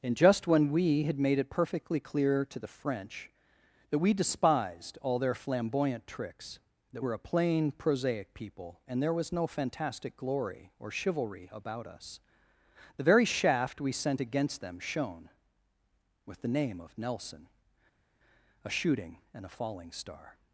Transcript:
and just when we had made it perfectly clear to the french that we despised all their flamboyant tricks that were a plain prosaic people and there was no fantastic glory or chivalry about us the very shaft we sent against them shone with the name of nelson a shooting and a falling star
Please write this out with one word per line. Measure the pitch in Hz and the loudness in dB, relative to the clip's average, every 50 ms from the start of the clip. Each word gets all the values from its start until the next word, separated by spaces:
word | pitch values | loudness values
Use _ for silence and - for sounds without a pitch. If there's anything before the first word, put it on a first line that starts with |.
| - | 0
and | 123 117 | -2 4
just | - 160 185 202 - - | 8 8 8 8 6 4
when | 175 165 151 151 143 | 4 6 6 6 4
we | 143 170 185 170 147 151 151 | 4 2 4 4 2 2 2
had | 147 156 139 | 0 0 2
made | 139 139 139 | 2 2 2
it | 135 131 - | 2 0 0
perfectly | - - 170 - - 156 _ - 165 143 | 0 0 0 0 -2 -8 _ -4 -4 -4
clear | - - - 151 139 139 139 139 139 | -4 -2 0 2 4 4 4 2 0
to | _ - 123 | _ -6 -10
the | - | -10
french | - - - - 147 131 104 98 - - - - - _ _ _ _ _ _ _ _ _ _ _ _ | -10 -14 -8 -6 -4 -4 -4 -8 -12 -14 -14 -16 -16 _ _ _ _ _ _ _ _ _ _ _ _
that | - 147 | 0 2
we | 170 202 214 | 4 4 4
despised | 190 175 - - - - 165 151 127 104 90 87 85 - - - - | 4 0 -2 0 4 6 6 6 6 2 -2 -8 -12 -14 -16 -16 -6
all | - 131 123 123 | -4 -2 0 0
their | 131 127 120 | 0 0 -2
flamboyant | - - 139 131 123 113 113 117 139 143 139 123 113 _ | -2 -4 -4 -2 -2 -2 -2 0 0 0 0 -2 -4 _
tricks | - - - 113 87 - _ - - - - _ _ _ _ _ _ - | -12 -8 -8 -8 -8 -8 _ -16 -16 -16 -18 _ _ _ _ _ _ -8
that | 117 | -4
were | 135 123 | -4 -4
a | 113 104 | -4 -4
plain | - - - 170 170 170 165 160 156 147 | -4 0 2 2 2 4 2 2 2 0
prosaic | - - - 165 143 127 131 131 117 104 98 _ | -2 0 0 0 0 2 0 -2 -2 -2 -6 _
people | _ - 110 98 _ - 90 85 87 _ _ | _ -12 -12 -12 _ -14 -14 -14 -14 _ _
and | - 127 123 | -4 -2 0
there | 143 160 | 0 2
was | 165 170 156 - | 0 0 -2 -2
no | 208 - 170 | -2 -2 -2
fantastic | 151 - - 139 123 - - 160 139 120 - - 127 - | -2 -2 -4 -4 -4 -4 -4 -6 -6 -6 -8 -10 -10 -10
glory | - 131 131 135 139 120 98 90 - - 90 _ _ | -8 -4 -4 -2 -2 -2 -4 -6 -10 -18 -20 _ _
or | 113 107 | -12 -10
chivalry | - - - 196 175 151 123 107 98 90 90 - | -8 -4 -4 -2 -2 -2 -4 -4 -6 -12 -14 -14
about | 107 107 95 113 110 117 110 | -16 -12 -10 -8 -8 -8 -10
us | 87 - - - - - - _ _ _ _ _ _ _ _ _ _ _ - - - _ | -12 -16 -16 -16 -18 -18 -18 _ _ _ _ _ _ _ _ _ _ _ -20 -20 -18 _
the | - | 2
very | 135 156 196 240 240 | 6 8 8 8 6
shaft | - - - - 170 135 120 127 127 - - | 4 2 4 4 4 4 4 0 -4 -4 -4
we | 147 135 | -4 -4
sent | 127 - - 151 139 131 | -2 0 0 0 0 0
against | 135 113 123 139 143 147 - - | -2 -2 0 0 0 0 -2 -6
them | - 90 87 90 | -10 -12 -10 -10
shone | - - - 165 139 104 85 82 - - _ _ _ _ _ _ _ _ _ _ _ _ _ _ _ _ _ _ _ | -10 -6 -4 -4 -4 -4 -8 -14 -18 -20 _ _ _ _ _ _ _ _ _ _ _ _ _ _ _ _ _ _ _
with | - 92 _ | -16 -14 _
the | - 120 | -4 -2
name | 123 147 147 123 98 87 | 0 0 -2 -2 -4 -10
of | 85 80 - - | -14 -14 -10 -8
nelson | 113 123 123 101 - - - 76 78 _ _ _ _ _ _ _ _ _ _ _ _ _ _ _ _ _ _ _ _ _ _ _ _ | -6 -6 -6 -8 -10 -14 -16 -16 -20 _ _ _ _ _ _ _ _ _ _ _ _ _ _ _ _ _ _ _ _ _ _ _ _
a | 101 | -6
shooting | - - - 175 139 110 90 82 82 - _ _ | -6 0 2 2 2 2 0 -10 -14 -18 _ _
and | - 110 95 | -16 -14 -14
a | 90 | -14
falling | - - 120 110 107 87 85 85 | -8 -8 -6 -6 -6 -10 -12 -14
star | - - - - 82 76 76 - - _ _ _ | -14 -14 -14 -14 -16 -16 -18 -20 -20 _ _ _